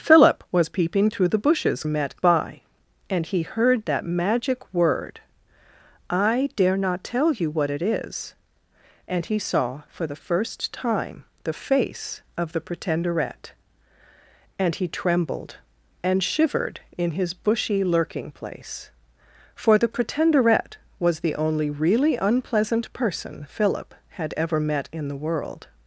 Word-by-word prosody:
Philip 320 -2 +9
was 175 -3 +3
peeping 195 +5 +1
through 185 -3 +2
the 215 - +2
bushes 295 - +2
met 150 -2 -1
by, 175 -2 +2 0.5
and 175 -4 0
he 180 -2 -1
heard 225 +6 +2
that - - -1
magic 235 +10 -1
word 175 -3 0 0.9
(I 225 +9 +2
dare 190 -1 +3
not 185 -1 -1
tell 295 +7 +2
you 170 -8 -2
what 150 -2 -1
it 145 +3 -4
is) 220 +5 -3 0.7
and 175 -2 -2
he 215 -1 -1
saw 130 -5 -1
for 165 - -5
the 145 -1 -7
first 180 +8 -2
time 235 -3 -3 0.2
the - - -1
face 270 -1 -1 0.2
of 170 -2 -2
the 165 - -1
Pretenderette. 170 -1 -3 1.1
And 175 -4 +1
he 185 - -2
trembled 175 0 -2 0.5
and 185 +1 +2
shivered 320 - +1 0.2
in 175 -1 -1
his 175 +1 -2
bushy 210 0 +1
lurking 170 -3 0
place. - - -11 0.6
For 215 -1 +5
the 235 - +3
Pretenderette 270 - +3 0.2
was 170 -1 +1
the 165 -3 0
only 155 -1 0
really 225 - +3
unpleasant 225 +1 0
person 185 - -4
Philip 210 -2 -1
had 155 -4 -6
ever 160 -1 0
met 150 -2 -1
in 155 -3 -5
the 140 -1 -5
world. 155 +1 -5
180 Hz, 140 wpm, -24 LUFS, 165-225 Hz, 1.1 s, Philip